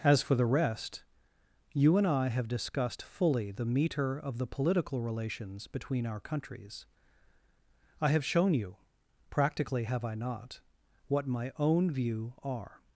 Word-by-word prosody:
"As 145 -3 +7
for - - +2
the 125 -2 +4
rest, 135 -3 0 0.7
you 150 +4 +7
and 200 0 +5
I 135 -5 +2
have 125 -1 -1
discussed 120 +1 -2
fully 130 - +1
the 110 +4 -4
meter 135 +1 +1
of 140 -5 -6
the 130 - -1
political 145 - 0
relations 110 -3 -5
between 125 -3 -3
our 110 -2 -5
countries. 120 -6 -8 1.1
I 150 - +4
have 150 -1 +3
shown 175 +2 +4
you 100 -6 -3 0.5
practically 140 -3 +1
have 120 +1 -2
I 115 -2 -4
not, 120 +1 -6 0.5
what 140 0 0
my 125 0 -2
own 165 +4 +4
view 120 -4 -3
are?" 125 -7 -7
130 Hz, 150 wpm, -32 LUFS, 115-145 Hz, 1.1 s, As